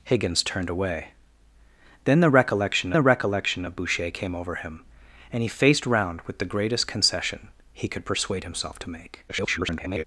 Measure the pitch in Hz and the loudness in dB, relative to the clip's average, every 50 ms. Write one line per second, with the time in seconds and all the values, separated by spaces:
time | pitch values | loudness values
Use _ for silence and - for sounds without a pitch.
0 | _ - 131 110 98 90 85 - - - - 98 90 87 87 90 98 95 85 78 | _ 0 0 0 2 0 0 -2 -2 -2 -4 -4 -4 -2 -2 -2 -2 -2 -2 -6
1 | - - _ _ - _ _ _ _ _ _ - - _ _ _ - - - _ | -8 -12 _ _ -20 _ _ _ _ _ _ -20 -20 _ _ _ -20 -20 -20 _
2 | _ 139 135 170 175 156 131 131 123 - 117 101 101 98 - - - 92 - 160 | _ 4 6 6 6 8 8 6 6 6 0 0 0 0 0 -2 -2 2 2 4
3 | 135 131 123 - - 104 101 98 - - - 92 90 90 87 - 90 82 - - | 6 6 4 4 2 -2 0 0 -2 -2 -4 -4 -6 -8 -6 -6 -4 -4 -2 -2
4 | 85 85 - - 104 92 85 85 87 90 82 - - 82 80 80 - - - - | -4 -6 -6 -6 -6 -4 -4 -6 -6 -6 -8 -8 -8 -10 -12 -14 -18 -20 -20 -20
5 | - - - - - - - 120 117 110 - - 135 139 151 - - 127 120 110 | -20 -20 -20 -20 -14 -6 -4 -2 -2 -2 0 4 6 6 6 6 2 2 2 2
6 | 98 90 85 82 - - - - 101 90 92 104 104 113 120 117 - - - 107 | 2 0 -4 -8 -10 -10 -6 -6 -6 -4 -2 -2 0 0 0 -2 -2 -2 0 2
7 | - - - 87 - - - - - - - - - _ - - - 101 - 95 | 2 2 2 0 -4 -4 -6 -8 -14 -20 -20 -20 -20 _ -8 -6 -6 -4 -4 -6
8 | - - 101 - - - 101 92 - 87 80 - - 78 - - - - 82 82 | -4 -2 -2 -2 -2 -2 -4 -4 -4 -8 -8 -8 -8 -8 -10 -10 -10 -10 -10 -12
9 | - - - - _ - - - 101 - - 85 90 - 82 80 - 92 95 92 | -14 -18 -20 -20 _ -10 -6 -4 -2 -2 -2 -2 -2 -2 -2 -4 -4 -4 -4 -4
10 | 78 | -4